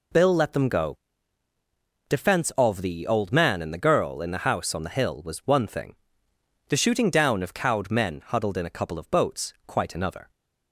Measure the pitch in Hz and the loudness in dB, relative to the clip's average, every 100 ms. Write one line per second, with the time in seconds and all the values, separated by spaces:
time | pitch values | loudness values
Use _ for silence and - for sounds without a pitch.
0 | _ 165 185 175 151 143 131 87 78 64 | _ 4 6 4 2 2 0 0 -2 -6
1 | _ _ _ _ _ _ _ _ _ _ | _ _ _ _ _ _ _ _ _ _
2 | _ 143 - 185 156 - 120 92 90 85 | _ -2 2 2 0 2 2 2 -6 -6
3 | 80 113 95 135 160 92 80 85 156 139 | 0 0 2 2 2 0 -6 -2 2 2
4 | 80 67 85 90 135 104 - 85 80 - | 0 -6 -6 -2 -2 -2 -4 -6 -6 -2
5 | 110 67 82 80 - 139 101 - 52 - | -2 -4 -10 -8 0 2 2 -6 -10 -20
6 | _ _ _ _ _ _ _ 143 233 240 | _ _ _ _ _ _ _ 0 2 2
7 | 220 156 147 101 90 - 135 110 95 113 | 2 4 2 0 -4 -4 -2 -2 0 0
8 | 101 71 - 117 104 92 85 - 95 80 | 0 -4 -4 -2 -2 -4 -6 -6 -6 -6
9 | 78 180 107 - - _ - - 87 82 | -2 0 0 -4 -12 _ -4 -4 -2 -4
10 | 90 - - _ _ _ _ | -4 -6 -20 _ _ _ _